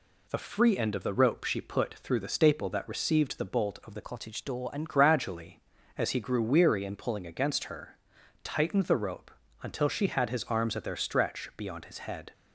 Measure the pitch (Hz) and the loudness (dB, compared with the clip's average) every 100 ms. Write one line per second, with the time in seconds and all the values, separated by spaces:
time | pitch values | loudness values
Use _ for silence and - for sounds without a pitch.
0 | _ _ _ 139 - - 233 190 110 98 | _ _ _ -8 -6 4 4 4 0 0
1 | 110 101 127 - - 113 - - 113 - | -2 4 4 4 -4 -6 -2 -2 -2 -6
2 | - 123 - - 156 147 95 101 - - | -2 -2 -2 4 4 4 -2 -4 -4 -6
3 | - 156 147 - 101 123 104 - - 104 | 0 2 2 -2 -4 -2 -2 -6 -12 -12
4 | - 117 - 107 - 123 123 143 156 139 | -10 -10 -10 -10 -8 -6 -6 -6 0 6
5 | 147 160 - 85 82 - _ _ _ - | 6 6 0 -8 -10 -18 _ _ _ -4
6 | 117 123 110 123 113 151 170 104 98 101 | -2 -2 0 0 4 6 6 4 -2 -4
7 | - 104 87 85 143 - - 151 - _ | -4 -4 -6 -2 -2 -2 -6 -12 -14 _
8 | _ _ - _ - - 165 202 180 135 | _ _ -20 _ -6 -2 2 2 2 2
9 | 98 90 - - _ _ 113 - 147 - | 0 -4 -12 -20 _ _ -10 0 0 2
10 | 202 - 120 120 - 113 113 110 104 87 | 0 0 0 -2 -2 0 0 -2 -6 -6
11 | - 135 101 - - - 101 82 - - | -2 0 0 -4 -14 -8 -8 -8 -12 -12
12 | - 87 80 _ _ | -10 -10 -10 _ _